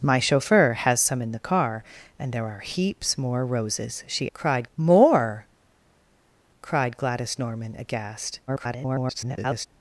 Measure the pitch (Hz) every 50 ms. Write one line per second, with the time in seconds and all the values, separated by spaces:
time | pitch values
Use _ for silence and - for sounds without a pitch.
0 | 139 143 131 127 - - 151 135 - - 214 208 160 123 113 - - 127 123 -
1 | - - 135 127 120 113 113 113 - - 185 185 151 117 110 110 - - - -
2 | - - _ - 143 131 120 117 113 110 104 98 - - - 180 185 196 - _
3 | - - - - 135 123 123 123 127 123 123 120 110 107 - - 110 113 - -
4 | - - - - 139 - _ - - 156 135 123 123 - _ - 160 165 175 196
5 | 254 320 302 160 117 113 104 110 - _ _ _ _ _ _ _ _ _ _ _
6 | _ _ _ _ _ _ _ _ _ _ _ _ - - - 147 131 123 117 -
7 | 139 127 120 123 120 113 - - 127 117 113 113 113 110 110 - 113 - 131 113
8 | 107 104 107 - - - - - _ - 135 131 - 120 117 123 131 131 131 131
9 | 127 127 - - 117 123 131 - 104 127 151 151 - _ _ _